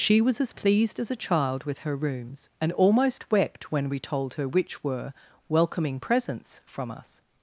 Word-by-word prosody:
She 215 +1 +7
was 240 +2 +3
as 265 - 0
pleased 210 +3 +2
as 240 - -4
a 255 - -1
child 135 - 0
with 145 -2 -5
her 150 -2 -3
rooms, 135 -2 -5
and 160 +1 +1
almost 225 +8 +3
wept 195 -5 +1
when 140 -2 0
we 140 0 -2
told 135 -2 -4
her 145 -3 -2
which 180 +1 -1
were 140 0 -3 0.4
"welcoming 160 -3 +1
presents" 245 - -2
from - - -7
us. - - -13
160 Hz, 185 wpm, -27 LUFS, 140-215 Hz, 0.4 s, She